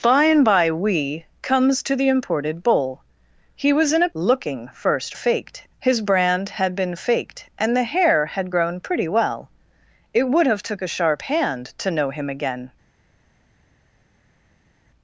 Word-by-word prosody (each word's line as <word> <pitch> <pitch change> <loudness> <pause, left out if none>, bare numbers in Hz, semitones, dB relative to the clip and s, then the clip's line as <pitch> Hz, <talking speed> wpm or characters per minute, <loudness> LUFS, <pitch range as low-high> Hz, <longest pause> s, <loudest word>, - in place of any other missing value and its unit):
By 255 +5 +6
and 310 -2 +6
by 185 -8 +4
we 160 -4 -2 0.2
comes 265 +1 +2
to 275 - 0
the 270 0 +2
imported 165 - -1
bull. 130 - +1 0.5
He 285 - +1
was 305 +1 +3
in 325 - +3
a 350 - +3
looking 155 - -1
first - - -3
faked. 485 +1 -3
His 255 -3 +1
brand 185 -1 +2
had 190 -3 -2
been 180 -3 -3
faked, 240 +5 -3
and 225 +3 0
the 250 0 +2
hair 315 - +3
had 185 +2 -5
grown 175 0 -1
pretty 355 - -2
well. 225 +7 -1 0.6
It - - +4
would 280 +5 +3
have 215 -5 0
took 210 -3 -6
a 185 -2 -4
sharp 155 -5 0
hand 270 - -2
to 190 - -2
know 150 -4 -1
him 140 0 -6
again. 130 -2 -6
195 Hz, 155 wpm, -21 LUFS, 160-265 Hz, 0.6 s, By